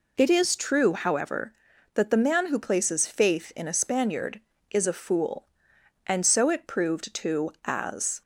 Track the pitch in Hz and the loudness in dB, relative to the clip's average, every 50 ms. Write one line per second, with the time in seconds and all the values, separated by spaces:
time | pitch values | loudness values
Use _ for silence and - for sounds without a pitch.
0 | _ _ _ - 262 339 349 349 359 - - - - - 269 285 277 185 165 - | _ _ _ 2 4 6 6 4 4 2 0 -4 -2 0 2 4 4 2 2 2
1 | - 180 160 139 160 - - - - 220 _ _ _ _ _ _ _ _ _ - | -2 0 0 0 -2 -4 -4 -6 -6 -8 _ _ _ _ _ _ _ _ _ 0
2 | 208 214 240 226 233 277 320 349 359 339 285 220 - - 202 180 180 - 170 156 | 2 4 4 4 4 4 2 0 0 0 -2 -4 0 0 0 0 0 0 -2 -2
3 | - - - - 220 196 165 165 - - - - 170 156 175 - - - 247 254 | -2 -4 2 2 4 4 4 0 -4 -10 -12 -10 -6 -4 -2 -2 -2 -2 0 0
4 | 254 220 165 - - - - 214 _ _ _ _ _ _ - 202 185 185 165 - | 0 0 -2 -2 -6 -6 -8 -12 _ _ _ _ _ _ -2 0 0 0 -4 -6
5 | - - 190 165 160 - - - _ _ _ _ _ _ _ _ _ _ _ _ | -2 -2 0 0 0 -2 -4 -10 _ _ _ _ _ _ _ _ _ _ _ _
6 | _ - 190 185 180 - - 220 233 302 339 339 _ - - 202 175 165 165 160 | _ -2 -2 0 2 2 2 4 2 2 0 -2 _ -6 -2 0 0 0 0 -4
7 | - - _ - - 170 160 151 156 160 - _ - - 135 101 - - 82 - | -6 -10 _ -6 -4 -2 -2 -2 -2 -4 -8 _ -6 -4 -4 -4 -4 -6 -8 -6
8 | - - - - _ | -6 -6 -6 -6 _